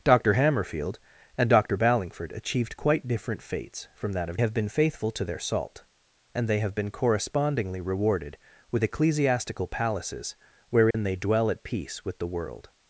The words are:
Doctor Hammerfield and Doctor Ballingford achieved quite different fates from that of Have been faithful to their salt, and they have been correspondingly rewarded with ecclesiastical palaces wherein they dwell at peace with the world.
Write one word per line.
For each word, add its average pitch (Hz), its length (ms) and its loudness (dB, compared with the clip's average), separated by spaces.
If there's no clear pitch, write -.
Doctor 123 300 6
Hammerfield 104 640 0
and 120 100 2
Doctor 110 300 4
Ballingford 104 580 0
achieved - 420 -4
quite 147 300 0
different 117 340 -4
fates - 520 -8
from 101 200 -6
that 87 160 -2
of 87 100 -6
Have 113 140 0
been 107 160 -2
faithful 151 440 0
to - 140 -4
their 85 140 -6
salt, - 460 -6
and 120 140 -2
they 107 120 2
have 101 140 -2
been 104 180 -2
correspondingly 117 880 0
rewarded 92 580 -2
with 117 120 2
ecclesiastical 143 840 0
palaces 101 680 -4
wherein 113 320 6
they 95 120 0
dwell 107 360 2
at - 120 -4
peace - 400 -6
with 92 140 -8
the 87 100 -4
world. 82 440 -8